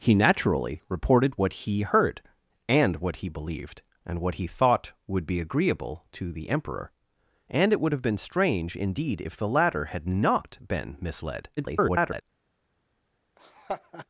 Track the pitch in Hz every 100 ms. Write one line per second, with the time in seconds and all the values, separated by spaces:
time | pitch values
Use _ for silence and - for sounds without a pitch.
0 | - 101 117 196 - 73 60 78 _ 90
1 | - 127 135 127 95 - - 101 101 220
2 | 185 - - _ _ _ - 135 117 76
3 | 87 - 90 78 78 82 - - _ _
4 | - 87 90 - 90 - 127 113 - _
5 | - 95 82 87 82 139 185 95 60 82
6 | _ - 90 80 - 147 - 55 - _
7 | _ _ _ _ _ 135 202 214 156 143
8 | 123 101 - 175 190 95 85 - 101 92
9 | 160 92 - - 104 135 170 76 76 90
10 | 80 95 143 247 - - 104 87 55 71
11 | 85 - 80 58 - - 143 - 147 180
12 | 170 - _ _ _ _ _ _ _ _
13 | _ _ _ _ - _ - 185 _ 165